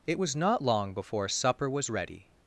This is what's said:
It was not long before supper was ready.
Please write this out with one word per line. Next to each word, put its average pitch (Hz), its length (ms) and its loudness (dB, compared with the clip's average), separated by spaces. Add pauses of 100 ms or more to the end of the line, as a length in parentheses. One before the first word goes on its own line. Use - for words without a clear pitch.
It 165 120 0
was 170 160 -2
not 180 280 2
long 107 340 2
before 98 340 -2
supper 131 420 0
was 139 200 -2
ready. 90 400 -4 (160)